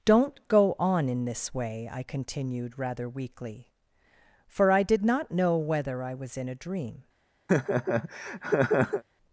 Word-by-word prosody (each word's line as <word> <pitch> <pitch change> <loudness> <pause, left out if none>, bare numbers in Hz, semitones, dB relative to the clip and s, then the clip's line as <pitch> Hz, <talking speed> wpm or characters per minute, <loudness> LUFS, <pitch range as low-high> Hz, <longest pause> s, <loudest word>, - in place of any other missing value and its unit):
"DON'T 260 +6 +5
go 205 -4 +6
on 180 -5 +2
in 125 0 -2
this 120 -1 -4
way," 115 -2 -5
I 125 - -7
continued 130 -1 -6
rather 125 -2 -4
weakly, 125 -2 -10 0.8
for 195 -1 +4
I 190 +1 +7
did 220 +2 +2
not 255 +7 +2
know 175 -1 +2
whether 145 -5 -2
I 130 0 -6
was 130 0 -9
in 130 -1 -5
a 130 - -7
dream. 140 - -8
135 Hz, 135 wpm, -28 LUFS, 125-185 Hz, 0.8 s, I